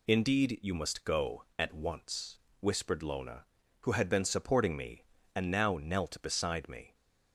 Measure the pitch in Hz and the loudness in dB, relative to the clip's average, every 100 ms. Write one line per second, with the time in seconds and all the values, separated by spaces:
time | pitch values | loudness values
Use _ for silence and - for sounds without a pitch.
0 | - 113 113 135 131 117 98 87 76 - | 6 4 6 4 2 0 -2 -2 -2 -4
1 | - 78 65 60 - - 80 78 82 76 | 0 0 0 -4 -10 -2 -2 -2 -4 -4
2 | - - - - _ _ 101 98 - 82 | -8 -10 -10 -16 _ _ 0 0 -2 -2
3 | 78 69 64 58 - _ _ _ - 110 | -2 -4 -6 -12 -18 _ _ _ -2 2
4 | 98 101 95 98 - 127 104 73 60 58 | 4 2 2 -2 2 2 4 0 -6 -12
5 | _ - _ - 90 98 107 87 76 95 | _ -20 _ -4 0 2 2 0 0 0
6 | 87 - - - 87 82 69 60 - _ | 0 -6 -4 -2 0 -2 -6 -14 -16 _
7 | _ _ _ | _ _ _